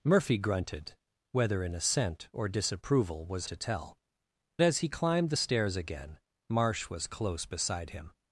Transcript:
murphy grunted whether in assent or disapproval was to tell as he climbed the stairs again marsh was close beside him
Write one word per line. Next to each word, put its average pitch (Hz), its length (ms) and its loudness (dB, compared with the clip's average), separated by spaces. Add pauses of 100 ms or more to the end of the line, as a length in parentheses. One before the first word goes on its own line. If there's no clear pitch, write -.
murphy 143 360 4
grunted 95 560 -2 (360)
whether 104 320 2
in 87 120 -2
assent 87 580 0
or 107 160 -2
disapproval 95 760 0
was 92 200 -4
to - 120 -8
tell - 400 -6 (640)
as 170 180 6
he 165 100 0
climbed 165 420 2
the 147 60 0
stairs 104 400 2
again 76 440 -8 (280)
marsh 113 440 0
was 87 160 -6
close 95 360 -4
beside 90 460 -4
him 80 220 -12 (200)